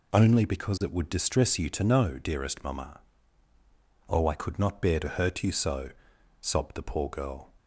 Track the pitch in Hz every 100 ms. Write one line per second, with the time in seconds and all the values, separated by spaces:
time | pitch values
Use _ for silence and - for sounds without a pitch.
0 | _ 101 113 117 107 95 - 95 98 87
1 | 78 85 - 127 123 - 80 - 101 127
2 | 98 67 85 73 67 - 69 67 67 -
3 | _ _ _ _ _ _ _ _ _ _
4 | - 85 80 73 - 82 101 - 95 80
5 | 80 - 90 - 98 - 82 69 65 -
6 | _ _ _ _ - 78 69 - - 80
7 | 69 71 69 67 - _